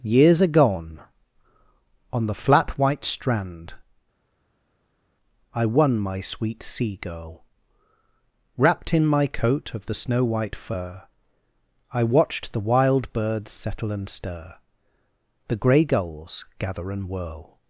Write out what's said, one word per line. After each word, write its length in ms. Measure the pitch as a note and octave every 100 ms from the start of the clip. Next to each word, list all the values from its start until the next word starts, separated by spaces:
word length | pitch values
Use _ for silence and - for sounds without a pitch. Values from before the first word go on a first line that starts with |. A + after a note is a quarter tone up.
Years 380 | A2 A#2+ D#3 E3
agone, 580 | F#3 D#3 B2+ F#2 D#2+ D#2+ - _ _ _ _ _ _ _ _ _ _
on 140 | B2
the 80 | A2
flat 460 | G2+ - D3 - -
white 260 | C3+ D3
strand, 720 | - - - A2+ F#2 E2+ E2 - _ _ _ _ _ _ _ _ _ _ _ _ _ _ _ _ _
I 140 | A#2 A2+
won 320 | B2 D3 A2+
my 220 | G2 F#2+
sweet 420 | - - A2 A2+
sea 320 | - - A#2
girl: 500 | F#2+ F#2 E2+ E2 E2 _ _ _ _ _ _ _ _ _ _ _ -
Wrapped 380 | C#3+ E3+ -
in 100 | E3
my 220 | D#3 D3 C#3+
coat 480 | - A#2 C#3+ -
of 120 | G#2+ -
the 140 | G#2+
snow 240 | A#2+ A#2+
white 300 | B2 A2 A2
fur, 480 | - - F#2+ F2+ F#2 - _ _ _ _ _ _ _ _
I 140 | B2
watched 480 | A#2 C3 D#3+ - -
the 100 | A#2
wild 500 | G#2 B2 C3+ C3+ A#2+
birds 380 | A2+ A2 A2 G#2+
settle 400 | - A2 - G#2+
and 180 | G2+ G2
stir, 460 | - F#2+ F2 D#2+ - _ _ _ _ _ _ _ _ -
The 80 | A2+
grey 260 | B2 C#3
gulls 600 | D#3+ A#2+ F2 D2+ D#2+ - - _
gather 340 | F#2+ F#2 F2+
and 160 | G2+ F#2
whirl. 480 | F#2+ E2+ D2+ - _